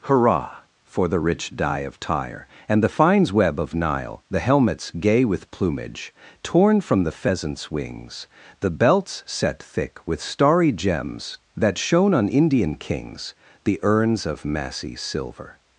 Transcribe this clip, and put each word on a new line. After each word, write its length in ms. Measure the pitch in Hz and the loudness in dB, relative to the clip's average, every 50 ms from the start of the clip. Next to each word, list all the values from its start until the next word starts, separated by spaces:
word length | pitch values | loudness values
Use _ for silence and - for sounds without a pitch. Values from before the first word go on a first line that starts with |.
Hurrah! 600 | - - 139 127 117 117 92 73 62 - - - _ _ _ _ _ | 2 2 4 4 6 4 4 2 -2 -6 -14 -20 _ _ _ _ _
for 240 | _ - 107 92 | _ -2 -2 0
the 140 | 85 92 85 | 0 0 0
rich 360 | 80 85 82 - - - - | 0 0 -2 -2 -6 -10 -6
dye 240 | - 82 71 - 71 | -4 -4 -2 -2 -4
of 200 | 69 67 - _ | -6 -8 -10 _
Tyre, 480 | - - 85 71 65 60 - - - _ - - - | -6 -4 -2 -2 -4 -6 -12 -14 -18 _ -20 -20 -4
And 140 | - 107 107 | 0 2 2
the 80 | 104 110 | 2 2
fines 420 | - - 156 170 196 208 180 92 | 2 2 4 4 6 4 2 2
web 280 | 95 107 98 85 76 78 | 2 2 2 2 2 -2
of 160 | 80 - - | -4 -2 -2
Nile, 480 | 85 82 80 71 69 64 57 55 - _ | -2 -2 0 -2 -4 -6 -8 -12 -14 _
The 120 | _ 95 85 | _ -4 -2
helmets 520 | 78 120 139 143 131 101 76 - - - - | 2 2 4 4 4 2 0 -2 -8 -10 -8
gay 260 | 87 80 104 107 123 131 | -2 0 2 4 4 2
with 280 | 110 90 80 - _ | 2 0 -4 -6 _
plumage 600 | - - 101 87 73 64 58 60 57 - - - _ _ - - - _ | -6 -2 -2 -2 -2 -4 -8 -12 -12 -14 -16 -16 _ _ -20 -20 -20 _
Torn 400 | - - - 170 196 214 214 208 | -10 0 2 4 4 4 4 2
from 220 | - - 131 98 87 | 2 2 2 2 2
the 80 | 80 | 0
pheasant's 580 | - - - 85 92 87 - 76 69 - - - | -4 -2 -2 -2 -2 0 -4 -6 -6 -8 -10 -6
wings, 560 | 76 73 67 60 60 57 60 58 - - - _ _ - - - - _ | -6 -6 -6 -6 -10 -14 -14 -14 -16 -16 -18 _ _ -20 -20 -20 -8 _
The 120 | - 95 | -4 -2
belts 500 | 82 69 113 127 175 202 185 - - - - | 0 4 4 4 4 4 0 -6 -14 -14 -12
set 340 | - - - - 82 67 - | -12 -6 -2 -2 -2 -2 -4
thick 380 | - - - - 76 65 _ - _ | -16 -8 -6 -6 -6 -6 _ -14 _
with 120 | - 82 76 | -6 -6 -6
starry 520 | - - - - 139 143 160 180 175 156 | -6 -12 0 2 4 4 4 4 4 2
gems 680 | 113 80 95 98 85 71 62 65 58 55 - - - - _ _ _ | 0 0 0 0 0 0 -2 -6 -8 -10 -12 -14 -16 -16 _ _ _
That 220 | - 110 104 92 | 0 0 0 0
shone 380 | - - - 170 170 190 202 190 | 0 -2 2 2 4 4 4 4
on 120 | 131 104 | 2 2
Indian 460 | 92 - 139 165 160 139 123 92 78 71 | 2 4 4 4 4 4 2 2 0 -2
kings, 600 | - - - 82 65 58 57 57 - - - - _ _ - _ _ _ | -6 -6 -6 -6 -6 -6 -12 -14 -14 -14 -16 -16 _ _ -20 _ _ _
The 120 | 104 95 - - | -2 -2 0 2
urns 420 | 104 107 110 110 113 113 101 - | 2 4 4 4 2 0 0 -2
of 180 | 82 73 69 - | -6 -6 -4 -4
massy 520 | 73 73 76 69 65 65 - - 69 62 | -4 -4 -2 -4 -6 -8 -10 -10 -10 -10
silver. 640 | - - - - 73 65 62 - - 78 78 - _ _ _ _ | -10 -10 -6 -6 -6 -6 -6 -12 -16 -18 -20 -20 _ _ _ _